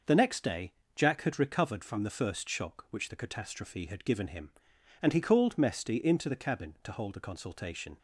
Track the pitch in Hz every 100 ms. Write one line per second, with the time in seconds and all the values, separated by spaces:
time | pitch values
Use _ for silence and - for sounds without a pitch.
0 | - 151 233 - - 85 92 _ _ -
1 | 151 156 165 143 139 - 165 101 - 110
2 | 104 - 110 92 - - 87 - _ 107
3 | - - 117 - 104 - 101 95 85 95
4 | - 107 95 87 76 _ _ _ _ -
5 | 156 160 - 233 240 - 131 - - 117
6 | 160 165 151 123 - 120 80 - - 98
7 | 104 95 - 87 92 82 92 82 82 73